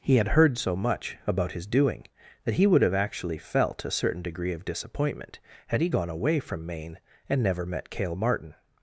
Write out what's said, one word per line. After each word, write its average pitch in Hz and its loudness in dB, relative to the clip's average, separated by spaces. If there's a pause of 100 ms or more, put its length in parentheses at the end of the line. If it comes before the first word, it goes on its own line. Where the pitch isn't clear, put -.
He 135 4
had 107 4
heard 151 4
so 92 -2
much 101 -4 (100)
about 90 0
his 87 -8
doing 110 2 (360)
that 110 -2
he 180 4
would 185 6
have 92 4
actually 95 -2
felt - -2
a - -4
certain 87 -2
degree 87 -4
of 85 -6
disappointment - -6 (280)
had 113 0
he 170 0
gone 98 0
away 107 0
from 82 -6
Maine 82 -8 (300)
and 135 2
never 90 2
met 87 -6
Cale 87 -2
Martin. 95 -2 (280)